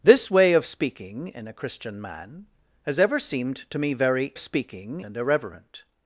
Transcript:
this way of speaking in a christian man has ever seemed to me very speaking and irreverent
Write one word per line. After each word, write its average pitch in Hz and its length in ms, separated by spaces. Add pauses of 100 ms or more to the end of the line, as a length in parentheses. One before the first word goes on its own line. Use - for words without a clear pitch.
this 240 280
way 185 220
of 160 120
speaking 120 600
in 120 200
a 110 60
christian 110 480
man 101 460 (400)
has 143 120
ever 220 220
seemed 131 380 (120)
to 156 80
me 147 140
very 131 460
speaking 123 680
and 107 120
irreverent 120 680 (200)